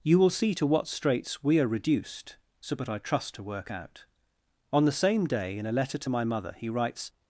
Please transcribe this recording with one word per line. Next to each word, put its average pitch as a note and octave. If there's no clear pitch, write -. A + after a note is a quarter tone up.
You D#3+
will F#3
see G3+
to D#3
what D3+
straits -
we D#3
are C3
reduced; -
so -
but B2+
I G#2+
trust -
to G2+
work G2+
out." F2
On D3
the D3
same G3
day, G2+
in G#2+
a A2
letter C3
to C3+
my A#2+
mother, A2+
he A2+
writes A#2+